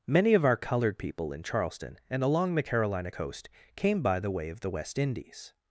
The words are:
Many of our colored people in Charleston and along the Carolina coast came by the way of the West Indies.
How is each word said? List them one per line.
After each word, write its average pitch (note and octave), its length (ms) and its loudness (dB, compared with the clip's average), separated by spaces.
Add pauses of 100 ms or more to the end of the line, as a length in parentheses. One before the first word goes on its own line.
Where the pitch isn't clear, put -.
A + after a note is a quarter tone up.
Many F#3+ 260 6
of F#3 100 6
our B2 140 6
colored A#2+ 400 0
people D#2 340 -4
in D2+ 120 -8
Charleston E2+ 560 -4 (100)
and C3 140 -2
along E3 320 2
the D3+ 80 2
Carolina G2+ 500 -2
coast - 400 -8 (260)
came G3+ 280 0
by F#2 180 2
the G2+ 100 -2
way D#2+ 200 -4
of E2 100 -12
the F#2+ 100 -4
West F2 280 -6
Indies. - 560 -6 (160)